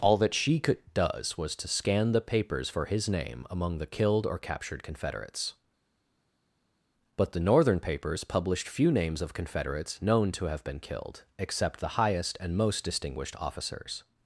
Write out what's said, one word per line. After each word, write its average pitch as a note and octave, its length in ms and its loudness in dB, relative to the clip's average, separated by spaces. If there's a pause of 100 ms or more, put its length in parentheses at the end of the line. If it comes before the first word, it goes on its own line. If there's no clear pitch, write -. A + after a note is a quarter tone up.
All G#2 160 8
that G#2+ 160 2
she D#3 260 2
could - 200 2 (160)
does - 420 0
was D#2 180 -4
to - 120 -10
scan G#2 440 2
the A2+ 100 4
papers F2+ 480 0
for D#2 160 -2
his G#2 220 0
name B1 440 -2
among F2 260 0
the D#2 80 -2
killed G#2+ 400 2
or - 140 -2
captured - 420 -6
Confederates. - 720 -6 (1600)
But G2+ 160 2
the F2 80 0
Northern A2 380 6
papers D#2 460 -2
published F2+ 440 0
few D#3 220 4
names E2 320 0
of D#2+ 120 -6
Confederates D#2 680 -4
known G#2 300 4
to F2+ 140 -4
have D#2 180 -4
been C#2+ 160 -6
killed, - 420 -10 (160)
except - 400 -2
the - 180 -4
highest G2+ 440 2
and F2 160 -2
most G#2+ 280 0
distinguished C#2 560 -6
officers. - 640 -8 (240)